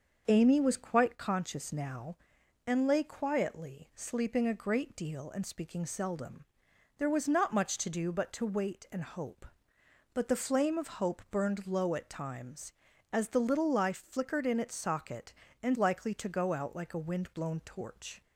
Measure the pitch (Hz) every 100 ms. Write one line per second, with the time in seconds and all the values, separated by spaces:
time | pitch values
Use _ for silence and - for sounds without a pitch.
0 | _ _ - 220 240 285 269 247 - 233
1 | 247 - - 185 175 143 - 147 139 127
2 | 127 175 _ _ _ _ - 254 269 294
3 | 302 - 277 294 180 - 156 139 - -
4 | - 240 233 247 233 214 202 226 302 -
5 | 160 147 147 - 190 - 160 175 170 -
6 | 185 170 117 - - _ _ _ _ _
7 | 294 302 285 320 392 214 185 - 185 165
8 | 170 170 - - 233 202 202 - - 190
9 | 160 - 135 - - _ _ _ _ _
10 | _ - 240 254 - 262 302 330 302 -
11 | 180 202 - 202 202 202 190 185 185 160
12 | - - 139 123 123 147 - _ _ _
13 | _ 226 208 254 233 285 320 247 185 180
14 | - 254 254 302 262 233 233 - 185 156
15 | - 117 - - - _ 240 240 190 185
16 | 220 202 196 180 185 151 143 - 170 170
17 | 156 180 180 - 160 160 - - 107 -
18 | - - _